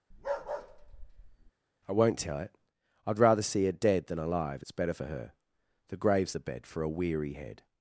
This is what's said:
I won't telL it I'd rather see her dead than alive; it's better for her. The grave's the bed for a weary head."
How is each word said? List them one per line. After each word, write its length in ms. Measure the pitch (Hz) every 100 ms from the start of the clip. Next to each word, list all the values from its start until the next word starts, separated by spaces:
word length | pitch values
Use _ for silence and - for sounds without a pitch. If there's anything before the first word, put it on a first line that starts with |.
| _ - 539 571 - - - - - - - - - - - _ _ _ -
I 40 |
won't 280 | 98 113 82
telL 260 | - 71 92
it 100 | _ _ _ _ _ -
I'd 140 | 104
rather 220 | 113 107
see 240 | 104 104 95
her 80 |
dead 340 | 85 107 95 -
than 100 | 82
alive; 440 | 80 87 76 69
it's 100 | -
better 240 | - 87
for 140 | 82 69
her. 280 | 69 57 _ _ _ _ _ _
The 80 | 90
grave's 380 | 107 98 92
the 80 | 80
bed 260 | 71 62
for 160 | - 82
a 80 | 78
weary 460 | 80 87 80 73
head." 280 | 71 64 53 _ _